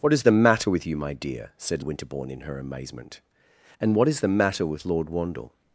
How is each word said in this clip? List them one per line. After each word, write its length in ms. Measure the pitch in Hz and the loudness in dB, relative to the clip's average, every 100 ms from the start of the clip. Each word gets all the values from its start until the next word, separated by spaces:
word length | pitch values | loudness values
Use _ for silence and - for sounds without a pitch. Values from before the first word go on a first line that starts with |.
"What 120 | 147 | 4
is 100 | 151 | 4
the 80 | 120 | 6
matter 400 | 107 117 110 - | 6 6 4 2
with 160 | 87 82 | -2 -2
you, 100 | 76 | -6
my 160 | 73 | -6
dear?" 380 | 67 71 60 50 _ | -6 -8 -8 -12 _
said 260 | - 80 | -6 -4
Winterbourne 520 | 69 73 65 69 65 | -4 -8 -8 -10 -10
in 100 | 65 | -10
her 160 | 71 69 | -10 -10
amazement; 640 | 67 65 65 60 - - _ _ _ _ _ _ | -10 -10 -12 -16 -18 -20 _ _ _ _ _ _
"and 140 | 110 | 2
what 140 | 107 139 | 4 4
is 140 | 147 | 2
the 80 | 101 | 0
matter 380 | 101 98 95 82 | 4 2 2 -4
with 200 | 76 90 | -4 -2
Lord 220 | 82 78 | -2 -2
Wandle?" 440 | 85 85 69 60 _ _ | -4 -4 -6 -14 _ _